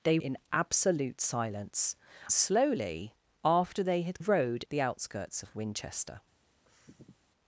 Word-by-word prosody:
They 160 -1 +5
in 135 -5 -2
absolute 165 -5 +2
silence, 110 -4 -1 0.4
slowly 200 - +3 0.3
after 175 +5 +3
they 180 -2 +1
had 180 -1 -7
rode 165 - +1
the 145 -1 -1
outskirts 125 -2 -4
of - - -19
Winchester. 110 0 -6
160 Hz, 105 wpm, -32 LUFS, 120-180 Hz, 0.4 s, They